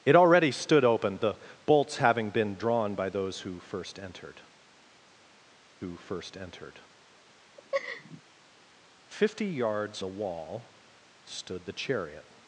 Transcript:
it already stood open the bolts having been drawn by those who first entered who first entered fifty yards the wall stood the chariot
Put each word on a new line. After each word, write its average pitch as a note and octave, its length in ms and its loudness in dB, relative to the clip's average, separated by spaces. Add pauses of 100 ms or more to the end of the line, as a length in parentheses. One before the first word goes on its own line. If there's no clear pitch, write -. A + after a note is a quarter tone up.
it C#3+ 120 6
already E3+ 360 8
stood C#3+ 320 4
open A2 360 2
the G#2 160 0 (300)
bolts C#3+ 320 4
having A#2 340 2
been G#2 240 0
drawn G#2+ 400 0
by F#2+ 140 -2
those F#2+ 320 -4
who F#2 180 -10
first - 400 -12
entered F2 420 -16 (1400)
who F2 180 -10
first - 400 -12
entered F2+ 440 -16 (2250)
fifty G#3+ 420 -2
yards G#2+ 540 -4
the F#2+ 80 -6
wall F#2+ 560 -8 (600)
stood - 420 -12
the F#2+ 60 -10
chariot D#2 560 -6 (180)